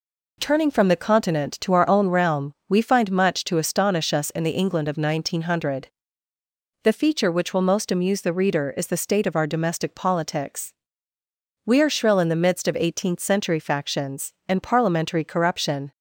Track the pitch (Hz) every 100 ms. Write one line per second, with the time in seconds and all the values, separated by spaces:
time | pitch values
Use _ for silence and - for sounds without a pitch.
0 | _ _ _ _ - 302 311 240 196 175
1 | - 220 196 156 143 - - 180 170 202
2 | 196 180 175 147 143 _ _ 196 220 254
3 | 208 185 185 - - 165 156 - 202 175
4 | - 151 147 - 160 - 190 175 151 151
5 | 151 160 160 170 165 170 156 135 - _
6 | _ _ _ _ _ _ _ _ 220 -
7 | 302 302 190 170 175 190 185 202 - 180
8 | 180 196 180 175 196 170 143 - 170 170
9 | - 208 202 165 151 160 165 165 156 -
10 | 185 180 156 156 - - - _ _ _
11 | _ _ _ _ _ _ - 262 302 -
12 | 220 196 170 160 175 175 - 165 170 -
13 | 190 175 - 202 196 160 - 143 - 160
14 | 139 135 - _ - 185 - 240 226 165
15 | 165 170 151 175 170 - - 143 139 _